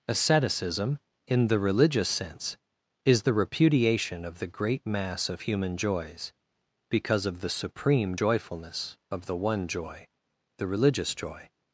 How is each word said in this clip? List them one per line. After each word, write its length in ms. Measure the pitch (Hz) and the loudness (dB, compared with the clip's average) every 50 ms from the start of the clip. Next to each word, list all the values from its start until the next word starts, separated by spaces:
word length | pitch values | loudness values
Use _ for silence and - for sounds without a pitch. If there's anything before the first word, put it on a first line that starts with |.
| _ | _
Asceticism, 920 | - 113 - - - 156 156 131 107 - - - 87 82 98 101 123 147 - _ _ _ _ _ | -2 -2 0 4 4 4 4 4 2 -2 -2 -4 -4 -2 -2 -2 -2 -2 -4 _ _ _ _ _
in 200 | - 127 123 120 | 0 2 2 4
the 120 | 107 113 104 | 4 4 2
religious 500 | 98 98 98 107 147 165 143 113 92 - | 2 2 4 4 4 4 4 0 0 0
sense, 480 | - - 98 82 80 - - - - _ _ _ _ _ _ _ _ _ _ | -2 -4 -6 -8 -10 -10 -10 -10 -10 _ _ _ _ _ _ _ _ _ _
is 180 | 135 127 110 - | 4 4 6 4
the 100 | 139 110 | 2 2
repudiation 920 | 107 98 - - - 160 160 147 131 117 113 113 110 - - 92 87 85 | 2 0 -2 2 4 4 4 6 4 4 2 2 0 -2 -6 -8 -8 -8
of 140 | 87 87 - | -10 -8 -8
the 80 | - | -10
great 380 | 90 - - 107 110 - - _ | -10 -6 -4 -2 -2 -2 -2 _
mass 440 | 110 104 101 95 92 90 - - - | -4 -2 -2 -2 -4 -4 -6 -6 -6
of 140 | 92 - | -6 -6
human 360 | - - 107 98 95 92 90 | -4 -4 -2 -2 -2 -2 -2
joys 560 | 87 - 104 98 87 80 78 80 - - - _ _ _ _ _ _ _ _ _ _ _ _ | -2 -2 -2 -2 -2 -4 -8 -12 -14 -14 -14 _ _ _ _ _ _ _ _ _ _ _ _
because 380 | - 110 - - 113 104 95 | -2 -2 2 2 0 2 2
of 140 | 101 90 92 | -2 -4 -2
the 80 | 92 87 | -6 -6
supreme 680 | - - - 92 _ - - 143 147 131 107 92 | -4 -4 -6 -8 _ -2 2 2 4 4 2 0
joyfulness 840 | 90 90 107 104 117 110 - - 87 82 82 82 - - - - - _ _ _ | 0 0 2 2 2 0 -2 -6 -12 -12 -10 -12 -10 -10 -10 -10 -14 _ _ _
of 160 | 101 90 90 | -8 -8 -6
the 80 | - 92 | -6 -4
one 300 | 87 95 107 110 101 92 | -2 0 0 0 0 -2
joy, 400 | 82 - 90 80 78 76 - - _ _ _ _ _ _ _ _ _ _ - | -4 -6 -8 -8 -8 -12 -16 -20 _ _ _ _ _ _ _ _ _ _ -8
the 80 | 101 | -4
religious 480 | 90 98 104 127 143 131 104 85 - - | -4 -2 2 2 2 2 2 -6 -6 -6
joy. 340 | - - 80 76 - - _ _ _ _ _ | -8 -10 -10 -12 -14 -18 _ _ _ _ _